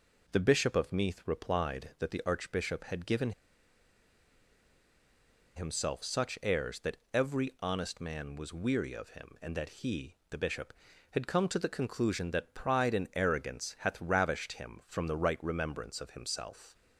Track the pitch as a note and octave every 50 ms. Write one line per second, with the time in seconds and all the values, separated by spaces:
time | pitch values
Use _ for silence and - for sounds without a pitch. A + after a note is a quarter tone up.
0 | _ _ _ _ _ _ - G2+ F#2 A#2+ C#3 - - C3 - F2 D#2 - - F#2
1 | G2+ F#2+ F2 - - - D#2+ - - - F#2 F2 E2 D2 C2+ C2 - - - _
2 | - - - F2+ - F2+ F2 - - - - F#2 - - F2 D#2+ - - G2 F2+
3 | E2+ - A2+ A#2 C3 A#2 G#2 _ _ _ _ _ _ _ _ _ _ _ _ _
4 | _ _ _ _ _ _ _ _ _ _ _ _ _ _ _ _ _ _ _ _
5 | _ _ _ _ _ _ _ _ _ _ _ - F2+ D#2+ - - - D#2+ C#2 -
6 | - - - C3 B2+ - - - - G#2 F#2 D#2 C2+ B1 A#1+ - - D#2+ - _
7 | _ _ - A#2+ C3+ C#3 C#3+ C3+ C3 C3+ - _ G2+ F#2 F#2 F#2 F2 - - -
8 | E2+ D#2+ D#2 D2+ D2 C#2+ C#2+ D2 D#2 D2 F2 E2+ F#2+ B2 C3+ A#2+ E2 C2 B1+ A1+
9 | A1 - - - - - - - - E2 E2 D#2+ D2+ - - - - C3 G#2 D#2
10 | C2+ - - _ _ _ - E2 F2+ E2 - - - _ - _ - - - -
11 | - _ - - C3+ - - F3+ G3 F3+ - F3+ - E3 - - C3+ - - -
12 | B2 A2 F#2+ - F2+ F2 E2 E2+ - _ _ - - C3 C3 B2+ B2+ B2 A2+ G2
13 | F#2 - - F2 F#2+ F2+ D#2+ D2 C#2 C2+ B1+ - - - - - - G2+ - -
14 | F2+ E2+ F#2+ F#2 F#2 D#2+ D2+ - - - - - B1 A#1 A1+ - - _ - -
15 | E2+ D#2+ D#2 D#2 E2+ E2 E2 - - D#2+ E2 E2+ D#2+ D#2 C#2+ C2 A#1 A1 - -
16 | - - - - A#1 - - - A#1 - - - - - - _ _ _ _